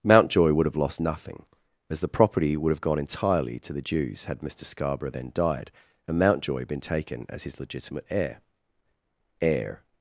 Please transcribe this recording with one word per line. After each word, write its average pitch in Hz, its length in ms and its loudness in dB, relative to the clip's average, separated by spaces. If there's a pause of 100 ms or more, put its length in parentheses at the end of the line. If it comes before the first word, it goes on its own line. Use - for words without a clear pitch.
Mountjoy 98 500 8
would 78 120 4
have 73 120 -2
lost 71 240 -2
nothing, 80 460 -6 (460)
as 78 80 -6
the 87 80 -2
property 80 480 2
would 78 160 0
have 73 100 0
gone 76 180 0
entirely 71 600 -2
to - 140 -10
the 71 80 -6
Jews 67 460 -4
had 65 180 -8
Mister - 200 -10
Scarborough 71 460 -6
then 64 240 -10
died, 80 380 0 (360)
and 82 120 0
Mountjoy 71 460 2
been 71 160 -6
taken 69 480 -6
as - 140 -10
his - 160 -10
legitimate - 500 -10
heir 76 320 -4 (1000)
heir. 67 420 -2 (180)